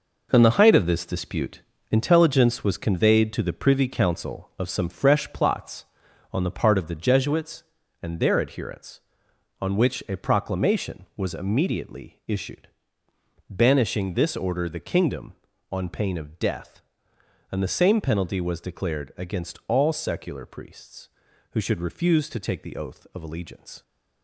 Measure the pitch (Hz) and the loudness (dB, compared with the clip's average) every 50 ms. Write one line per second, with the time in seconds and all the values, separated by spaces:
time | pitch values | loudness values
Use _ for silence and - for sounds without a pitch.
0 | _ _ _ _ _ _ - 120 117 113 120 - 208 226 190 123 87 85 85 80 | _ _ _ _ _ _ 6 8 8 8 8 8 8 8 8 6 4 2 0 0
1 | - - 87 - - _ - 82 69 - - - _ _ _ _ _ _ - 110 | -2 -6 -6 -8 -6 _ -4 -4 -4 -4 -8 -16 _ _ _ _ _ _ 0 0
2 | - - 170 170 170 156 131 135 123 120 - - - 104 - - - 107 95 85 | 4 4 6 6 6 4 4 4 4 4 2 0 -2 -2 -2 0 -2 -2 0 4
3 | 107 110 110 110 113 110 - - 92 87 - _ - 139 139 135 139 127 - - | 4 6 6 6 4 2 0 -2 -2 -2 -4 _ 2 2 2 2 0 -2 0 0
4 | 107 90 85 - - 78 58 - - _ _ - 92 - - - 90 82 - - | 0 0 0 -2 -6 -8 -8 -8 -14 _ _ -8 -6 -4 -2 -2 -2 -4 -4 2
5 | - 135 147 147 - - - - - 85 - - - - - - - _ _ _ | 4 4 4 4 0 -8 -4 -2 0 0 0 -2 -8 -14 -18 -18 -18 _ _ _
6 | _ _ _ _ _ _ - 95 90 87 - - - 110 107 98 82 80 82 78 | _ _ _ _ _ _ -4 -2 -2 -2 -2 2 4 4 4 4 0 -2 -8 -2
7 | - 123 127 135 131 143 147 160 156 - - - _ _ _ _ _ _ _ _ | 2 2 2 2 2 0 -2 -4 -4 -8 -16 -18 _ _ _ _ _ _ _ _
8 | - 85 85 82 117 170 202 131 78 73 - - 73 50 - - - - - - | -8 -8 -4 -2 0 0 2 0 -2 -4 -8 -10 -10 -10 -10 -14 -16 -20 -20 -20
9 | _ _ _ _ _ _ _ _ _ _ _ _ 101 95 98 101 120 127 - - | _ _ _ _ _ _ _ _ _ _ _ _ -4 -2 2 2 2 2 0 -4
10 | - - 98 90 - - 117 101 - - 98 87 110 175 226 - - - - - | -6 -8 -8 -6 0 0 0 0 0 -2 -2 0 0 0 0 -2 -4 -10 -12 -14
11 | - _ _ - 95 90 - 71 90 98 107 131 175 180 123 82 65 60 - 69 | -16 _ _ -6 -6 -4 -4 -4 -4 -2 0 0 0 0 -2 -6 -6 -8 -12 -14
12 | 62 - _ _ _ - 107 98 - - - _ _ _ _ _ _ _ _ _ | -14 -16 _ _ _ -6 -6 -4 -4 -10 -14 _ _ _ _ _ _ _ _ _
13 | _ _ _ _ _ _ _ _ _ _ 92 92 117 127 139 139 117 - - 110 | _ _ _ _ _ _ _ _ _ _ 0 2 4 4 6 4 2 0 0 -2
14 | 98 95 85 110 143 - - 82 90 92 87 87 87 82 80 85 _ - - 175 | -2 -2 0 0 -2 -2 -2 -4 -2 -2 -2 -2 -4 -4 -6 -8 _ -2 0 0
15 | 190 139 85 69 53 - - _ _ _ _ _ _ _ 95 95 92 87 - - | 0 0 -2 -6 -10 -14 -18 _ _ _ _ _ _ _ -6 -4 -4 -6 -4 -4
16 | 107 98 92 82 76 73 80 _ - 101 73 62 - - _ _ _ _ _ _ | -2 -2 -2 -4 -6 -10 -8 _ -4 -4 -4 -4 -12 -18 _ _ _ _ _ _
17 | _ _ _ _ _ _ _ _ _ _ - 95 98 90 - - 175 190 220 220 | _ _ _ _ _ _ _ _ _ _ -2 -2 -2 -2 0 2 2 4 4 2
18 | - 139 110 101 92 87 104 92 87 87 85 80 - 87 - - 101 87 78 76 | 0 0 0 0 0 -2 -2 -2 -2 -2 -4 -4 -6 -10 -8 -4 -4 -4 -4 -4
19 | 71 - - - 92 85 - 90 87 - - - _ - 117 127 143 160 156 - | -6 -10 -10 -12 -8 -6 -4 -6 -6 -8 -12 -16 _ -2 0 0 0 0 -2 -4
20 | - - 85 82 - 87 73 67 60 _ - - - 50 - - - - - - | -6 -6 -6 -6 -8 -10 -10 -10 -12 _ -14 -16 -16 -16 -18 -20 -20 -20 -20 -20
21 | - _ _ _ _ _ _ _ _ _ _ 113 - - 110 85 87 85 - - | -20 _ _ _ _ _ _ _ _ _ _ -6 -2 -2 -4 -2 -2 -6 -4 -2
22 | 170 175 170 156 143 - - 113 - - 95 - _ 82 - - 78 67 - _ | 0 2 2 2 0 -2 -8 -6 -4 -4 -6 -6 _ -10 -8 -8 -8 -8 -10 _
23 | _ - _ 87 80 78 80 85 87 - - - _ - - - _ _ _ _ | _ -14 _ -10 -10 -8 -8 -8 -8 -10 -14 -20 _ -20 -20 -20 _ _ _ _
24 | _ _ _ _ | _ _ _ _